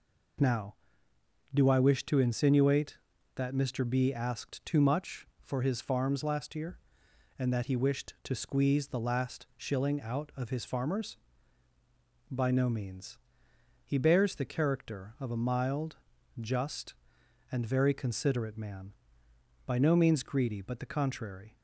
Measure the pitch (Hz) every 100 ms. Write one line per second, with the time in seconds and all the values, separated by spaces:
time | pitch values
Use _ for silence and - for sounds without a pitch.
0 | _ _ _ - 139 117 101 - _ _
1 | _ _ _ _ _ 135 135 131 135 135
2 | - 143 123 113 143 143 139 143 147 -
3 | _ _ _ - 127 135 135 - 120 131
4 | 127 120 120 120 - - - 156 143 160
5 | - - - _ - 135 131 120 - 127
6 | 135 139 151 147 - 156 160 - _ _
7 | _ _ _ - 127 123 123 127 135 139
8 | - - - 127 - 139 139 143 139 120
9 | 117 123 127 - - _ - 135 139 143
10 | 110 131 151 - 117 123 - 123 131 208
11 | 214 - _ _ _ _ _ _ _ _
12 | _ _ _ 127 127 127 127 110 98 95
13 | - - _ _ _ _ _ _ _ 139
14 | 151 180 202 - 131 - 151 131 - 101
15 | 101 113 131 117 120 123 127 139 160 -
16 | _ _ _ - 110 123 143 - - -
17 | _ _ _ _ _ 127 110 131 139 139
18 | 123 - 143 123 110 110 107 95 95 -
19 | _ _ _ _ _ _ - 123 147 175
20 | 165 151 - 139 123 104 95 123 - 151
21 | 139 - 107 95 101 _